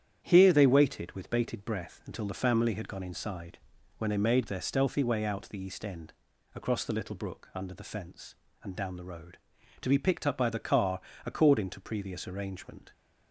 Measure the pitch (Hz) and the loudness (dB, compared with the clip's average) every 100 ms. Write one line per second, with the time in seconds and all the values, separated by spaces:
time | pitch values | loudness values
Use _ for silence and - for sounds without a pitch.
0 | _ _ - 175 190 147 139 139 147 - | _ _ 6 8 8 8 8 8 4 0
1 | - 98 - 120 117 107 - 101 87 - | -8 -8 -2 -2 -2 -4 -4 -4 -6 -14
2 | - 110 101 98 127 117 117 101 107 98 | -12 -6 -6 0 2 4 2 -2 -6 -8
3 | 92 87 107 90 85 - - - _ _ | -8 -6 -6 -6 -10 -16 -20 -20 _ _
4 | 107 104 107 127 120 95 - 135 135 - | -2 2 4 2 0 -6 -4 0 0 0
5 | 120 110 107 98 - 98 95 - 107 85 | 0 0 0 -4 -8 -10 -8 -8 -8 -8
6 | 80 _ _ _ _ - - 120 - 110 | -12 _ _ _ _ -8 -4 -2 -2 -4
7 | - 98 98 - - 92 95 90 - 110 | -4 -6 -6 -8 -12 -8 -8 -10 -10 -10
8 | 85 - - - _ _ 104 90 92 90 | -10 -16 -20 -20 _ _ -10 -6 -6 -6
9 | 90 85 85 - _ _ _ - 131 139 | -10 -12 -14 -20 _ _ _ -8 0 2
10 | 185 175 147 - 120 107 - 135 95 92 | 2 0 -2 0 -2 -2 0 2 2 -2
11 | - - - - 156 127 95 - - 107 | -10 -14 -12 2 4 6 2 -8 -6 -6
12 | 98 90 - 95 98 92 - 90 - _ | -6 -8 -8 -6 -6 -8 -12 -18 -20 _
13 | _ _ _ | _ _ _